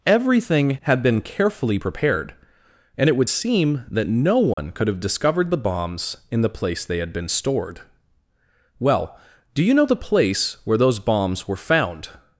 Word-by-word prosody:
Everything 195 Hz, -, +3 dB
had 130 Hz, -3 st, +2 dB
been 120 Hz, -4 st, +3 dB
carefully 195 Hz, -, -1 dB
prepared -, -, -2 dB, 0.6 s
and -, -, +3 dB
it -, -, +4 dB
would 125 Hz, -3 st, +2 dB
seem 155 Hz, -, +1 dB
that 110 Hz, -2 st, -2 dB
no 140 Hz, -, +2 dB
one 85 Hz, -, 0 dB
could 110 Hz, +2 st, -3 dB
have 100 Hz, -4 st, -2 dB
discovered 155 Hz, -, +1 dB
the 175 Hz, -, +1 dB
bombs 85 Hz, -6 st, -4 dB
in 115 Hz, -, -1 dB
the 115 Hz, -, +2 dB
place 85 Hz, -4 st, -5 dB
they 90 Hz, -, -4 dB
had 85 Hz, -1 st, -5 dB
been 85 Hz, 0 st, -7 dB
stored. 135 Hz, +9 st, -1 dB, 1.0 s
Well, -, -, 0 dB, 0.3 s
do 145 Hz, -, 0 dB
you 235 Hz, +10 st, +4 dB
know 295 Hz, +1 st, +6 dB
the 255 Hz, -4 st, +2 dB
place 100 Hz, -, +1 dB
where 110 Hz, 0 st, +1 dB
those 125 Hz, -3 st, +3 dB
bombs 95 Hz, -3 st, -1 dB
were 100 Hz, -1 st, -5 dB
found? 100 Hz, -, 0 dB
125 Hz, 170 wpm, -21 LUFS, -, 1.0 s, know